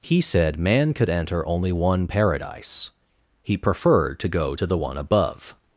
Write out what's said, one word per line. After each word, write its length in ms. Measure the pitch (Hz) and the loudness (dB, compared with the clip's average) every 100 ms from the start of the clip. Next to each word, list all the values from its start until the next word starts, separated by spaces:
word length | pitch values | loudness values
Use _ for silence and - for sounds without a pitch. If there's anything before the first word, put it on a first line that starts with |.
He 180 | - 175 | 2 0
said 380 | - 92 80 76 | 2 2 2 0
man 380 | 87 120 151 | 2 2 2
could 140 | 147 107 | 0 0
enter 360 | 85 82 87 | 0 -2 -4
only 260 | 80 85 92 | -2 -2 0
one 360 | 87 90 92 90 | 0 2 2 0
paradise; 840 | 104 104 71 - - - - - _ _ _ _ _ | 2 0 0 -6 -12 -10 -8 -8 _ _ _ _ _
he 120 | - | -4
preferred 640 | 98 104 95 175 120 71 69 | 0 0 2 4 4 2 -4
to 60 | 90 | -4
go 280 | 85 73 | -2 -2
to 120 | - 90 | -2 -2
the 120 | 87 | -2
one 200 | 67 69 | -2 -6
above. 600 | 73 104 85 - - - _ | 0 2 2 -4 -20 -20 _